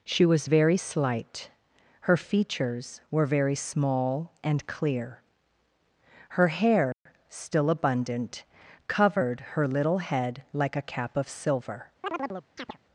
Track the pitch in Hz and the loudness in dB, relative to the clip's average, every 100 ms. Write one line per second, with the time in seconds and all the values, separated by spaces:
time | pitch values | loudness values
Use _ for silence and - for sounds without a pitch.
0 | - - 170 160 131 156 160 185 - 160 | -6 4 6 6 4 4 6 4 0 0
1 | 135 117 - - - _ _ _ _ _ | 0 0 -6 -16 -18 _ _ _ _ _
2 | - 175 - 202 202 - 127 120 123 - | 0 0 2 0 0 -2 -2 -4 -10 -18
3 | _ 151 139 143 139 139 - 151 139 131 | _ 0 2 2 2 0 -2 -2 0 2
4 | 127 135 170 _ 151 147 - - 156 123 | 0 -2 -6 _ -2 -2 -2 -4 -2 -2
5 | 120 120 _ _ _ _ _ _ _ _ | -6 -14 _ _ _ _ _ _ _ _
6 | _ - - - 175 165 226 214 131 - | _ -20 -8 2 2 4 4 4 2 -2
7 | _ _ _ - - 160 147 156 143 123 | _ _ _ -18 -2 0 2 2 2 0
8 | 123 120 117 - - _ - - - - | -2 -4 -6 -10 -18 _ -20 -18 -6 2
9 | 208 - 127 120 - - 143 139 147 185 | 2 2 -2 -4 -4 -2 0 0 0 0
10 | 170 135 123 120 - 143 143 147 - - | -2 -2 -2 -6 -8 -4 -2 -2 -6 -6
11 | 120 143 135 - 151 131 120 104 - _ | -4 -4 -4 -4 -2 -2 -2 -12 -14 _
12 | 392 320 269 185 _ - 247 - _ | -8 -6 -6 -10 _ -14 -14 -14 _